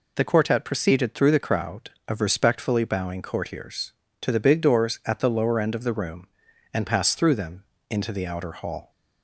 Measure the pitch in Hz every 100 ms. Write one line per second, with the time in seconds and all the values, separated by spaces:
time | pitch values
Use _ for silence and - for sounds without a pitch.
0 | _ - 131 165 - - - - - 131
1 | 123 - 139 151 - 87 82 95 - _
2 | - 110 104 - 117 - - 120 113 98
3 | 92 92 - 104 87 - - - - _
4 | _ _ - 117 123 160 156 117 113 -
5 | 127 110 127 113 113 117 107 113 123 110
6 | 87 82 90 _ _ _ _ 113 104 101
7 | 85 - 165 117 82 92 _ _ _ 107
8 | 98 101 87 87 87 - 90 78 - _
9 | _ _